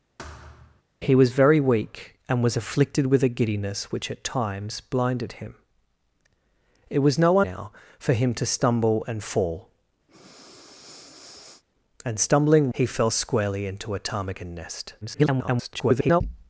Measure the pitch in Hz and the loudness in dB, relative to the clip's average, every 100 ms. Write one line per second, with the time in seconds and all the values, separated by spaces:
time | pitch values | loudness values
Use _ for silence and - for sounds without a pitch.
0 | _ - - - - - - _ _ _ | _ -18 -18 -16 -20 -20 -20 _ _ _
1 | - 131 127 139 139 156 135 113 - - | 2 6 6 6 4 6 4 0 -2 -14
2 | - _ - 127 120 117 101 - 139 - | -20 _ -4 0 2 0 -4 0 0 0
3 | 135 135 131 120 110 104 98 98 - 113 | 2 2 2 0 -2 -2 -4 -8 -8 -8
4 | - 127 - 131 107 98 104 - _ 127 | -8 -10 -8 -4 -4 -6 -10 -12 _ -2
5 | 123 127 120 - 110 - _ _ _ _ | -2 -2 -6 -10 -16 -16 _ _ _ _
6 | _ _ _ _ _ _ _ _ _ 147 | _ _ _ _ _ _ _ _ _ 2
7 | 143 151 170 190 190 90 98 - - _ | 2 4 4 4 2 -4 -14 -16 -20 _
8 | - 113 123 113 117 - 127 117 113 110 | -2 2 0 0 -4 0 2 2 2 0
9 | - 110 - 113 90 82 - _ _ _ | -2 -8 -4 -2 -2 -4 -12 _ _ _
10 | _ - - - - - - - - - | _ -20 -20 -20 -20 -20 -20 -20 -20 -20
11 | - - - - - - _ _ _ _ | -20 -20 -20 -20 -20 -20 _ _ _ _
12 | 127 107 - 147 147 156 139 - 123 - | -8 -4 2 2 6 4 4 0 -2 2
13 | 113 - - 117 104 98 98 98 113 98 | 0 0 -2 0 0 -2 -6 -8 -8 -6
14 | - 107 95 92 90 85 80 - - - | -6 -6 -6 -8 -10 -12 -12 -14 -14 -14
15 | - - 151 131 - 123 - - 120 120 | -14 0 2 2 0 -2 -4 -4 0 2
16 | 135 170 - - | 2 2 0 -10